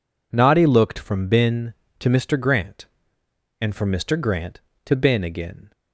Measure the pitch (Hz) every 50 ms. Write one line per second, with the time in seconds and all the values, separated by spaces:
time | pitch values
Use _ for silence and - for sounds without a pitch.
0 | _ _ _ _ _ _ - 117 123 135 156 170 170 151 127 113 110 - - -
1 | - - 104 95 95 92 113 117 120 117 117 120 117 117 - _ _ _ _ _
2 | - 127 123 131 - - 156 135 120 131 139 110 87 95 - - - _ _ _
3 | _ _ _ _ _ _ _ _ _ _ _ _ 113 107 104 - 104 98 95 87
4 | - - 156 170 143 113 95 82 85 90 - - _ _ _ _ _ - 147 131
5 | 131 139 127 107 90 85 82 87 85 90 - - - - _ _ _ _